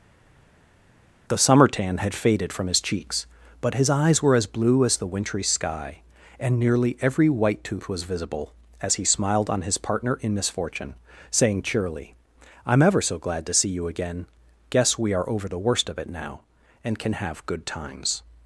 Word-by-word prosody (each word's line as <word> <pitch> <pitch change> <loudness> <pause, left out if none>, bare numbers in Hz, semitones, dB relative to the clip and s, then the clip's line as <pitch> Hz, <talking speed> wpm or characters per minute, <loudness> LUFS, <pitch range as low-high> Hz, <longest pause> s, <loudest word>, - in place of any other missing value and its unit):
The - - 0
summer 135 0 +8
tan 95 -5 -4
had 100 +2 -3
faded 105 -7 0
from 100 - -5
his 90 - +4
cheeks, - - -4 0.3
but 120 - -2
his 135 +1 +3
eyes 150 +1 +3
were 140 -3 +6
as 115 -4 +2
blue 120 +5 +3
as 115 - +4
the 100 - -6
wintry 100 +2 -5
sky, 80 -7 -2 0.4
and 125 -2 0
nearly 120 +1 +1
every 135 +4 +3
white 110 -7 0
tooth 100 -3 -8
was 90 -4 -5
visible 85 -6 -7 0.3
as - - +2
he - - -7
smiled 105 +1 +2
on 100 -2 -2
his - - 0
partner 125 +2 -3
in 110 -2 -2
misfortune, 100 -2 -4 0.3
saying 95 -4 +2
cheerily, 90 - -4 0.5
"I'm - - +5
ever - - +5
so - - -1
glad 80 -2 -6
to 90 - -6
see 105 - +6
you 90 -3 -5
again; 85 0 -8 0.4
guess 125 -1 +4
we 110 -3 -1
are 90 -1 -2
over 105 -4 -4
the 90 - -7
worst 120 +6 +1
of - - -10
it - - -9
now, - - -11 0.4
and 115 -2 -4
can 110 0 -3
have 95 -7 -8
good - - -7
times. 65 -3 -4
100 Hz, 185 wpm, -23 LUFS, 90-120 Hz, 0.5 s, summer